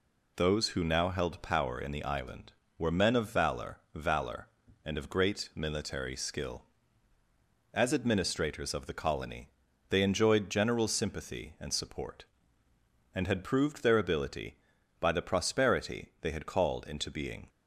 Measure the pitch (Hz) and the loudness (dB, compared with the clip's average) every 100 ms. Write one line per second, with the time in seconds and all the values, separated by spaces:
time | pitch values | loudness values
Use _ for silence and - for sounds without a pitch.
0 | _ _ _ - 90 104 110 98 82 80 | _ _ _ 2 4 4 2 0 2 4
1 | 87 92 87 - - 85 67 62 67 73 | 2 0 -2 -4 0 0 0 -4 -6 -6
2 | 69 71 64 - - _ _ _ 82 85 | -4 -4 -6 -14 -18 _ _ _ 0 4
3 | 107 123 107 - 80 62 53 - _ 80 | 4 4 0 2 2 0 -8 -14 _ -6
4 | 76 76 62 - - _ - - 76 76 | 0 0 -2 -8 -14 _ -20 -14 -6 -6
5 | 71 92 95 101 - - 78 76 - 69 | -4 0 0 0 -10 -6 -4 -4 -6 -6
6 | 64 65 - - 65 58 _ _ _ _ | -6 -6 -8 -6 -8 -10 _ _ _ _
7 | _ _ _ _ _ _ _ - 127 143 | _ _ _ _ _ _ _ 0 2 2
8 | 120 104 85 - 78 71 69 73 - - | 4 2 2 0 -2 -2 -6 -6 -6 -2
9 | 82 71 64 60 58 _ _ _ _ 95 | 0 0 -4 -10 -16 _ _ _ _ 4
10 | 98 95 110 107 90 104 110 120 107 - | 4 6 6 6 4 0 2 2 0 0
11 | 101 - - 62 73 - 76 - - - | -2 -4 -10 -12 -12 -10 -6 -4 -6 -8
12 | 62 - - _ _ _ _ _ _ _ | -10 -10 -20 _ _ _ _ _ _ _
13 | _ 95 92 95 - 131 147 - 117 113 | _ -4 0 -2 0 2 2 2 4 4
14 | 90 80 67 - 53 - _ _ _ _ | 4 0 -2 -6 -12 -14 _ _ _ _
15 | 85 85 - 92 - - 131 82 - 53 | 2 2 0 0 0 2 2 2 0 -10
16 | - _ 80 76 - 98 82 64 - 73 | -12 _ -4 -4 -2 2 2 0 -8 -8
17 | - 76 67 53 - _ | -6 -6 -8 -8 -16 _